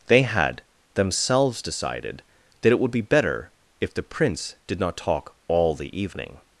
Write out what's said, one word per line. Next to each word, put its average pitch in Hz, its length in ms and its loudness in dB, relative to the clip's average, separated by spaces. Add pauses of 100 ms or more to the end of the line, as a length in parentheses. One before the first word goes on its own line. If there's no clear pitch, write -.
They 127 160 8
had 87 380 0 (340)
themselves 123 680 2
decided 60 600 -8 (380)
that 113 100 6
it 117 80 4
would 120 120 0
be 120 100 -2
better 101 500 0 (280)
if - 140 -4
the 90 100 -6
prince - 520 -4 (120)
did 92 120 -6
not 90 180 -4
talk - 380 -4 (120)
all 85 280 2
the 71 220 -10
evening. 92 400 -8 (220)